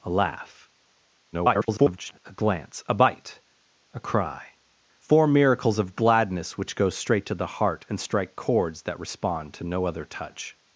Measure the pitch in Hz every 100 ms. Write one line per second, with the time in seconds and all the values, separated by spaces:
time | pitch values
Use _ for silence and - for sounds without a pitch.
0 | - 90 90 - - - - _ _ _
1 | _ _ _ 85 90 107 113 104 - 90
2 | - _ - 101 107 87 - - - 101
3 | 127 - - - _ _ _ _ _ -
4 | - 110 82 65 - _ _ _ _ _
5 | - 156 156 143 139 120 117 104 92 -
6 | 113 113 110 90 80 - 95 - 98 -
7 | - 107 - 90 90 - 104 78 - 101
8 | - 107 92 - - 117 85 78 - 82
9 | 87 - 98 82 76 - 87 90 90 85
10 | 80 - 80 - - _ _